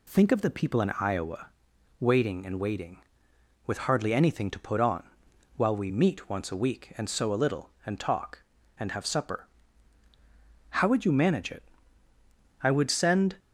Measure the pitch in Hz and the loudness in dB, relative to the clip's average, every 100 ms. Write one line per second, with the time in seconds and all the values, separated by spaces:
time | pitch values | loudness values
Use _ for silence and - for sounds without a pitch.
0 | - - 202 240 185 - 156 120 101 - | 2 4 4 4 0 -2 -2 0 0 0
1 | 101 95 82 80 - _ _ _ _ _ | 0 0 -4 -8 -16 _ _ _ _ _
2 | 120 127 110 90 95 92 101 104 85 92 | 2 2 2 -4 -6 -4 -4 -4 -10 -16
3 | _ _ _ _ _ _ - - - 127 | _ _ _ _ _ _ -6 -4 0 0
4 | 107 117 165 - 98 - - 107 117 98 | 2 2 2 2 -6 -6 -4 0 0 0
5 | - _ _ _ _ - 110 104 98 98 | -10 _ _ _ _ -2 0 0 -2 2
6 | 185 - - 98 - 95 127 113 - - | 2 2 -8 -8 -6 -2 -2 -4 -12 -8
7 | 107 - 110 104 143 80 - _ - 101 | -6 -4 -2 0 -2 -4 -10 _ -10 -6
8 | - 117 - - _ _ _ - 104 101 | -2 -4 -6 -18 _ _ _ -10 -6 -6
9 | - 156 - 92 - _ _ _ _ _ | -4 -4 -4 -10 -10 _ _ _ _ _
10 | _ _ _ - - - - - 190 254 | _ _ _ -20 -20 -20 -8 0 2 2
11 | 196 135 175 127 90 - - _ _ _ | 4 4 4 0 -6 -14 -18 _ _ _
12 | _ _ _ _ _ _ 131 139 139 - | _ _ _ _ _ _ 0 2 2 2
13 | 170 185 190 - _ | 4 4 2 -2 _